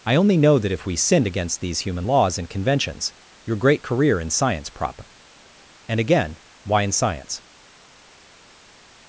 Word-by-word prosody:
I 120 +5 +3
only 190 +3 +5
know 150 -2 +6
that 100 -4 -3
if 95 - -5
we 95 -3 -4
sinned 80 - +4
against 85 -1 -4
these 85 -3 -3
human 90 0 -6
laws 115 -8 +3
and 85 -2 -8
conventions, 130 +7 -2 0.3
your 115 -1 -3
great 135 +7 +3
career 135 -3 +1
in 80 -1 -7
Science 85 - 0
prop - - -9 0.8
and 115 0 -1
again, 85 -7 +1 0.2
why 105 0 +1
in 100 - -2
Science? 95 - -1
105 Hz, 160 wpm, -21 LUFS, 90-135 Hz, 0.8 s, know